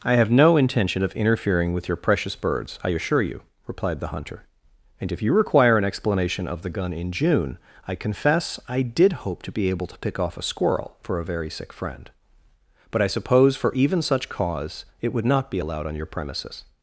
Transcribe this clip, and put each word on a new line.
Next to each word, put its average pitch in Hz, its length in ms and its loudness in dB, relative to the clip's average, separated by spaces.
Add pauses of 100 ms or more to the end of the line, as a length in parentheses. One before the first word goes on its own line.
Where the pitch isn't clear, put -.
"I 123 120 4
have 113 160 6
no 156 260 8
intention 110 460 2
of 92 120 -2
interfering 101 580 2
with 87 140 -4
your 85 100 -2
precious - 380 0
birds, 69 480 -4
I 95 60 0
assure 104 320 0
you," 82 220 -4 (240)
replied 85 320 -4
the 82 80 -6
hunter. - 380 -10 (540)
"And 92 120 -6
if 87 100 -4
you 110 100 2
require 135 460 6
an 101 60 4
explanation 95 640 0
of 80 160 -6
the 92 80 -4
gun 90 200 -4
in 85 200 -6
June, 101 480 0 (280)
I 95 60 -4
confess 147 760 -2
I 127 140 -2
did 147 460 -2
hope 92 160 -6
to - 80 -10
be 98 180 0
able 92 160 -2
to - 140 -16
pick - 200 -6
off 87 180 -2
a 92 100 -8
squirrel - 560 -2
for 92 160 -4
a 82 60 -6
very 82 260 -4
sick - 200 -12
friend. 80 380 -10 (800)
But - 140 2
I 98 40 4
suppose 131 480 4
for - 200 -2
even 143 260 2
such - 260 -2
cause 80 580 -6 (160)
it 123 120 -2
would 113 120 -2
not 135 260 0
be 95 80 -2
allowed 78 280 -4
on 78 120 -4
your 78 100 -6
premises." - 560 -8 (200)